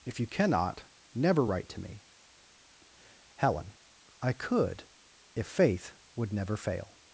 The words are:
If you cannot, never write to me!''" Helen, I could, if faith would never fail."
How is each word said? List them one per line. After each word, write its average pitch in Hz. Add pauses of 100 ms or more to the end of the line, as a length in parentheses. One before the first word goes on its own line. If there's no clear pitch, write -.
If -
you 117
cannot, 113 (280)
never 151
write 95
to -
me!''" 98 (1300)
Helen, 92 (480)
I 127
could, 120 (520)
if 113
faith 113 (220)
would 110
never 101
fail." - (180)